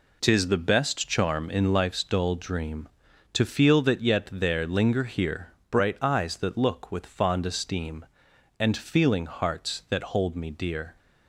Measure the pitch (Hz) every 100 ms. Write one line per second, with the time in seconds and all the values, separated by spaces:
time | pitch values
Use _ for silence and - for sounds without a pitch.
0 | _ _ - 110 90 95 85 107 143 -
1 | - - 87 78 82 95 98 95 92 -
2 | - 98 90 87 - 90 78 78 78 _
3 | _ _ _ - 117 - 143 151 135 110
4 | 117 104 101 95 90 82 82 92 113 120
5 | 123 - 85 - 90 _ _ 117 101 -
6 | 139 135 85 - 95 98 127 - - 87
7 | - - 98 90 90 - - 92 80 80
8 | - _ _ _ _ _ 110 101 - 165
9 | 156 95 82 - 90 80 - - _ 95
10 | - 104 92 87 80 76 90 80 80 -
11 | _ _